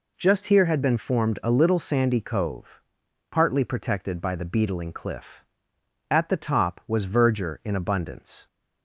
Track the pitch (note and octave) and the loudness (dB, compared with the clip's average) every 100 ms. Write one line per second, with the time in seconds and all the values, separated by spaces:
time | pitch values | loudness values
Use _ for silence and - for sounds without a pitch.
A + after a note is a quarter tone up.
0 | _ _ F3+ G3+ - G3+ E3+ D3+ C3 A#2+ | _ _ 0 0 4 4 4 2 2 0
1 | - B2 A2 G#2+ A#2 B2 E3 F3+ - C#3 | 0 0 2 0 0 4 4 2 0 0
2 | C3 A#2+ - A2+ E2 A#1+ - - _ _ | 2 0 0 -2 -2 -4 -14 -20 _ _
3 | _ _ _ D#3+ D#3+ C3+ B2 A#2+ - G2+ | _ _ _ 0 2 0 -2 -4 -4 -4
4 | - F2 F#2 F2+ F2 A2+ G#2 F2+ E2 - | -4 -4 -4 -4 -4 -2 -2 -2 -6 -8
5 | G2+ C2+ - - _ _ _ _ _ _ | -8 -8 -12 -20 _ _ _ _ _ _
6 | _ D3+ - F3 - C3+ F2+ - - A2 | _ -2 0 -4 0 0 0 -2 -4 -2
7 | G2 A2+ A#2+ G#2 F2 D2 G#2+ G2 F2+ G2 | 0 4 4 2 -6 -6 -4 -4 -2 -2
8 | D#2 B1+ - - - _ _ _ | -4 -10 -14 -16 -18 _ _ _